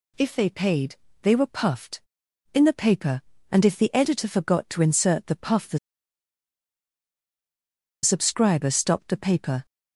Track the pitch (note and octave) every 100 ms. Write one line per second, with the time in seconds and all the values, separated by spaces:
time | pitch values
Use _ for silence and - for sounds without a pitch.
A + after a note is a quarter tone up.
0 | _ - C#4 - G3 - G3 D#3 C3+ -
1 | - _ G3 A#3 C#4 - G3+ B2+ - -
2 | _ _ _ _ _ C#4 D4+ - A3 G3
3 | D3 C3 - - _ G3 G3+ - G#3+ B3
4 | C#4 C#4+ G#3+ G3 - E3+ - E3+ D#3+ D3+
5 | F#3+ D#3+ - D#3 - G#3+ - D3+ _ _
6 | _ _ _ _ _ _ _ _ _ _
7 | _ _ _ _ _ _ _ _ _ _
8 | - F3+ - - A3 D#3 C#3 - - E3
9 | - F3 F#3+ F3 - C3 - _ _